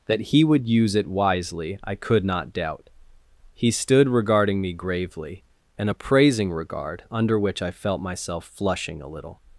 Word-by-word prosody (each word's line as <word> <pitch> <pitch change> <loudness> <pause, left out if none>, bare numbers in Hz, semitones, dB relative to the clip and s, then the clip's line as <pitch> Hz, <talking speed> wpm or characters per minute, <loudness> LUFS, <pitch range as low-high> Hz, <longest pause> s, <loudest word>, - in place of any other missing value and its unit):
That 110 0 +1
he 145 +7 +5
would 150 -6 +3
use 115 -3 +3
it 105 - +1
wisely 95 -2 -2
I 100 - -6
could 105 0 +1
not 90 -4 -3
doubt. - - -6 0.6
He 120 -1 +1
stood 135 +5 +4
regarding 105 -4 +2
me 90 -2 -4
gravely 90 -2 -7 0.3
an 105 0 -2
appraising 125 -3 +3
regard 80 0 -8
under 115 -1 +1
which 100 -2 -2
I 90 -1 -4
felt 95 +1 -4
myself 90 -2 -7
flushing - - -4
a - - -15
little. - - -14
100 Hz, 165 wpm, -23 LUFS, 90-115 Hz, 0.6 s, he